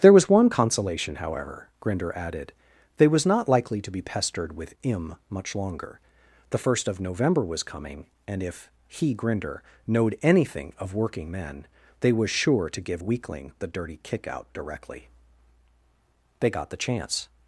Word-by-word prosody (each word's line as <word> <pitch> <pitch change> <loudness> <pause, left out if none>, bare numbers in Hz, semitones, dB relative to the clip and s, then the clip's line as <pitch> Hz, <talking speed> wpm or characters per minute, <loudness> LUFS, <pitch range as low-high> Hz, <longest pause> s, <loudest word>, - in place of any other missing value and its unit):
There 195 +1 +14
was 185 -2 +11
one 215 +5 +9
consolation, 115 - +1
however, - - -8
Grinder 90 -6 -3
added, 85 -1 -8 0.4
they 150 - +9
was 155 0 +4
not 210 - +3
likely 120 -5 +3
to 100 - -10
be 95 - -5
pestered 80 -3 -3
with 80 0 -11
'im 90 - -3
much 95 -1 -6
longer; 95 -5 -7 0.5
the - - +2
first 125 -5 +1
of 95 -2 -3
November 130 - +2
was 80 -4 -3
coming 75 -2 -12 0.2
and 100 -2 -5
if 90 -1 -8 0.2
he 140 - -1
Grinder 115 -2 -3 0.2
knowed 110 -1 +2
anything 165 0 +4
of 95 0 -8
working 105 -7 -3
men 75 -6 -10 0.3
they 125 -1 +5
was 110 -3 +1
sure - - +3
to - - -7
give 90 0 -6
Weakling 85 - -5
the - - -5
dirty 85 -3 -8
kick - - -6
out - - -8
directly 65 - -11 1.3
they - - +3
got - - -6
the - - -8
chance. - - -2
100 Hz, 165 wpm, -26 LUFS, 85-125 Hz, 1.3 s, There